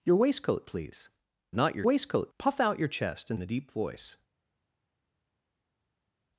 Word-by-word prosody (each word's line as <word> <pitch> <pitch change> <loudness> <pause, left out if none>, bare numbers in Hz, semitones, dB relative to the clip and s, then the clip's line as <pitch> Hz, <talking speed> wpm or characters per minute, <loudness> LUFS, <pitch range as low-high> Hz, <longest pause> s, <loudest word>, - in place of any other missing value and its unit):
Your 175 - +6
waistcoat, 260 +7 +3
please, - - -10 0.5
not - - +3
your - - -1
waistcoat. 265 +3 +2
Puff 275 0 +1
out 210 -6 +3
your 160 - +2
chest 150 - -4
and 115 -5 -3
in 90 - -5
a 90 - -9
deep 130 +3 -4
voice." 110 -3 -6
185 Hz, 140 wpm, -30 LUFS, -, 0.5 s, Your